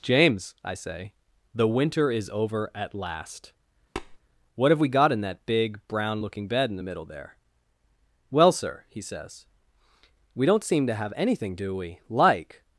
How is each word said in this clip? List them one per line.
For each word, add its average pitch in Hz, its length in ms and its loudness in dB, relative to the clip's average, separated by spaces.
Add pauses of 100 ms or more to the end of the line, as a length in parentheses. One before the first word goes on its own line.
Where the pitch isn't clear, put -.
"James," 127 600 2
I 95 100 -8
say, 85 400 -12 (400)
"the 113 140 4
winter 143 420 2
is 110 220 -2
over 107 420 -2
at 104 220 -8
last. 85 580 -10 (1000)
What 135 180 4
have 151 80 4
we 151 80 2
got 139 240 4
in 110 80 0
that 95 240 -8
big 113 340 0 (100)
brown 107 360 -2
looking 104 260 -8
bed 120 220 0
in 98 60 -6
the 92 80 -8
middle 87 240 -8
there?" 76 320 -16 (920)
"Well, 165 220 6
Sir," 78 380 -8
he 107 120 -12
says, 87 460 -12 (880)
"we 123 100 0
don't 208 200 4
seem 151 220 2
to 113 100 -2
have 104 180 -4
anything 139 400 -2
do 95 200 -4
we, 87 240 -8 (100)
like?" 117 540 2 (160)